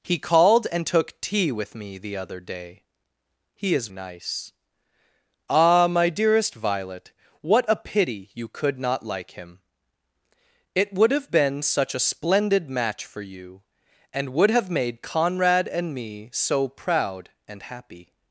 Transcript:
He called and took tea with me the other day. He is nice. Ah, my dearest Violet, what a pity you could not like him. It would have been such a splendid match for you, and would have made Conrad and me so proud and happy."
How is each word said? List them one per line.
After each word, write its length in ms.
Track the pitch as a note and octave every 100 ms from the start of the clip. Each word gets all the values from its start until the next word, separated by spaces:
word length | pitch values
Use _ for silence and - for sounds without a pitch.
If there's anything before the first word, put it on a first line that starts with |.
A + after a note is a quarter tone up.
He 140 | - F3
called 500 | - E3 F3+ A#3 G#3+
and 140 | E3+
took 340 | E3 E3+ D#3+ _
tea 300 | - G#3 E3+
with 240 | A2 G#2
me 220 | A2 G#2 F#2+
the 200 | G#2 G2
other 220 | F2+ F#2
day. 440 | F2+ F2+ F2 F#2+ _ _ _ _ _ _ _
He 200 | _ G3
is 120 | D3+ A2
nice. 600 | F#2+ F#2 F2 - - - _ _ _ _ _ _ _ _ _ _
Ah, 380 | C#3+ E3 F3 F3
my 220 | F3 E3+
dearest 440 | D#3+ A3 A3 G#3+
Violet, 580 | A2+ G#2+ G2+ F#2+ F#2 - _ _ _
what 240 | D3+ A3+ A#3
a 80 | G#3+
pity 540 | - G#3+ D#3+ G#2 F#2+
you 140 | - A#2
could 300 | - C#3+ C3
not 280 | B2+ C3 A2
like 260 | F#2+ F2+
him. 280 | - F2 F2 _ _ _ _ _ _ _ _ _ _ _ F#3
It 180 | G3+
would 180 | F#3+ A3
have 200 | C#4+ C#4
been 300 | E3 C#3+ C#3
such 320 | D3 - C3+
a 60 | C3
splendid 680 | - - E3 G3 G#3 G3 D3+
match 360 | C3 A#2 - -
for 160 | G#2+
you, 400 | G2+ F#2 F2+ F#2+ _ _ _ _ _
and 200 | C#3 C#3
would 160 | C3+ G#3
have 200 | A#3 F#3+
made 320 | E3 A#2+ A#2
Conrad 680 | - E3 E3+ F#3 F3+ F3+ F3+
and 260 | F3 F3
me 360 | C3+ A2+ G#2 A2+
so 360 | - - C#3+ C3+
proud 640 | - - E3 G#2+ F#2+ - _ -
and 160 | G#2
happy." 500 | - B2 _ F2 F2 _ _